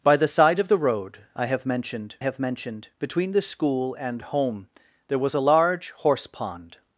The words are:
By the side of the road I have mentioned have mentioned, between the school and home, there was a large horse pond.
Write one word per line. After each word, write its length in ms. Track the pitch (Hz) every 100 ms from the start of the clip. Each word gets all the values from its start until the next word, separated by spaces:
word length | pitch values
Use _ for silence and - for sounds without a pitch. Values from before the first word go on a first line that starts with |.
By 140 | 143 147
the 100 | 151
side 300 | - 156 175
of 100 | 196
the 120 | 196
road 400 | 143 110 95 - _ -
I 80 |
have 220 | 123 131 131
mentioned 500 | 123 120 117 107 -
have 220 | 135 131
mentioned, 480 | 131 123 123 110 - _
between 360 | - 175 185
the 80 | 196
school 520 | 196 - 151 131 131 123
and 240 | 131 120
home, 480 | 107 147 131 107 95 _ _ _ _
there 120 | 135
was 160 | 135
a 60 | 147
large 500 | 135 160 170 180 -
horse 340 | - 151 131
pond. 540 | - - 107 87 85 - _